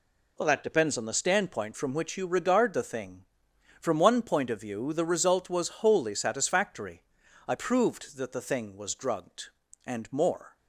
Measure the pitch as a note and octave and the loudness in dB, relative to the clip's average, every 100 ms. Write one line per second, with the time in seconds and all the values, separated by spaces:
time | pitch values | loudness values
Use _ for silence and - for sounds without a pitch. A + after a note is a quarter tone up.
0 | _ _ _ _ E3 C#3 - D#3+ D#3+ B2+ | _ _ _ _ 0 0 2 2 2 0
1 | A2 - F#3 G3+ F#3 - G#2+ - C#3 C#3+ | -4 -2 2 2 2 -4 -6 -6 -4 -4
2 | D#3+ - F#3 F3+ F3 F#3 A#3+ C#3+ - A#2 | -4 -6 -2 0 4 4 4 0 -4 -8
3 | F#2+ F#2 _ _ _ _ _ _ - D#3 | -10 -16 _ _ _ _ _ _ 0 6
4 | F#3+ A#3+ A3+ D#3+ B2 G#2+ G#2+ G2+ C3+ D#3+ | 6 6 2 0 0 -4 -4 -6 -4 -2
5 | E3 F3 F3 F#3 F3+ F3+ E3 - A3 G#3 | 0 2 2 2 0 -4 -4 0 4 4
6 | A2 G2+ A#2 C3+ - G#2+ - - G2 E2+ | 2 -2 -4 -2 0 0 -2 -8 -12 -12
7 | _ _ _ - - B2 - B3+ G#3 - | _ _ _ -16 -6 -6 0 2 2 -2
8 | - C3+ C3 C3 - C3+ G#2+ G2 G2+ - | -16 -8 -6 -6 -4 -4 -4 -12 -10 -6
9 | C3 G2+ E2+ - - _ _ - - A#2+ | -4 -4 -8 -18 -18 _ _ -18 -10 -8
10 | A2 C3+ E3+ G2 - _ | -6 0 0 0 -10 _